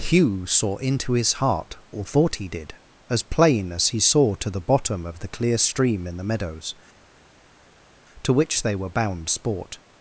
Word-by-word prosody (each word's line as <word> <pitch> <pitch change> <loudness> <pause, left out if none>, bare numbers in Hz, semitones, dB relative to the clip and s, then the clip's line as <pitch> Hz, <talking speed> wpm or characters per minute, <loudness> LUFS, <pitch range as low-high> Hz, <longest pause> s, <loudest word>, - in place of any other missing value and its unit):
Hugh 135 - +2
saw 100 +2 +2
into 130 0 -2
his 120 -2 +3
heart - - -2
(or 105 - -8
thought 145 - +1
he 100 -4 -10
did) 80 -3 -11 0.3
as 120 -3 0
plain 125 - +2
as 85 0 +3
he 115 - -4
saw 110 +2 +5
to 105 - -5
the 100 -1 -7
bottom 110 -6 0
of 85 0 -12
the 100 - -10
clear 120 +4 -2
stream 110 -5 +1
in 85 0 -10
the 90 - -10
meadows, 95 -8 -6 1.5
to 130 - +2
which 155 +3 +2
they 105 -3 -2
were 95 -2 -7
bound 90 -6 -3
sport. - - -4
105 Hz, 180 wpm, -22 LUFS, 90-125 Hz, 1.5 s, saw